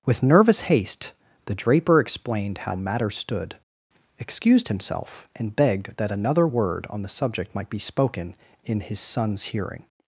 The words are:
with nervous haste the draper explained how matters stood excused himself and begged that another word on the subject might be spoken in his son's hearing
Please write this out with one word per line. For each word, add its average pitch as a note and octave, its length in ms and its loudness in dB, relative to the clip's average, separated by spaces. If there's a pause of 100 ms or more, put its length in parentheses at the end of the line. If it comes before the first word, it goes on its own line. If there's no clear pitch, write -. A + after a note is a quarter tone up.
with - 180 2
nervous G3+ 380 8
haste - 520 0 (320)
the G2+ 100 -4
draper D#3+ 440 4
explained G#2 600 -4
how G2 160 -6
matters G2+ 420 -4
stood F#2+ 380 -6 (640)
excused - 480 2
himself - 680 -6
and G#2+ 200 -6
begged G2 420 0
that G#2 140 -2
another C3 360 2
word G2+ 440 -2
on G#2 140 -8
the G2 60 -8
subject - 460 -6
might G2+ 140 -6
be A2 100 -6
spoken G2 560 -2 (280)
in G#2+ 180 -2
his G#2 180 -6
son's G#2+ 460 -2
hearing - 380 -6 (240)